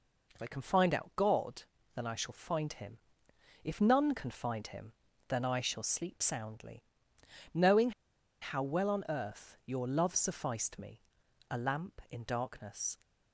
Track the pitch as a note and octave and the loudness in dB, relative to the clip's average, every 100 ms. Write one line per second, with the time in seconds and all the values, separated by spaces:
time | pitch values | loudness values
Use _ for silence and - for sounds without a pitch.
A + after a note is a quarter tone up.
0 | _ _ _ - A#2 C#3 - F#3+ F#3 D3+ | _ _ _ -14 -10 -8 2 4 6 2
1 | - - G3+ C#3+ - - - _ _ - | -4 2 4 4 0 -12 -20 _ _ -6
2 | A#2 A2+ - - - D#3+ D3+ - G2+ A2 | -6 -4 -8 -10 -4 -2 -2 -6 -12 -14
3 | _ _ _ _ _ - - - G#3 C4 | _ _ _ _ _ -10 -8 2 6 6
4 | D4 C4+ B2+ - - A2+ - G#2 G#2 _ | 6 0 -6 -4 -4 -4 -8 -12 -14 _
5 | _ _ _ A#2+ B2+ B2+ - - G#2+ - | _ _ _ -2 0 0 -2 -2 -2 -2
6 | F3+ - - C3+ A2 A2 A2+ A2+ _ _ | -4 0 0 0 -8 -12 -14 -16 _ _
7 | _ _ - - - D#3+ F3+ G#3 A#3+ - | _ _ -20 -20 -6 4 8 8 6 -2
8 | _ _ _ _ - C#3+ C#3 E3 G3+ G3+ | _ _ _ _ -6 -2 0 0 0 0
9 | F3 D3 G#2 - - - - B2+ B2 C#3+ | -2 -4 -4 -8 -18 -18 -6 -4 0 2
10 | F3+ - - - C#3+ A2+ - - G2+ G#2+ | 2 2 0 -2 -4 -2 -4 -6 -14 -16
11 | _ _ _ _ _ A#2+ B2+ C#3+ F#3 - | _ _ _ _ _ -2 -2 -2 -6 -12
12 | - A#2+ A2+ A#2+ B2+ - G#2 - - - | -14 -12 -4 -2 -2 -8 -12 -6 -8 -8
13 | _ _ _ | _ _ _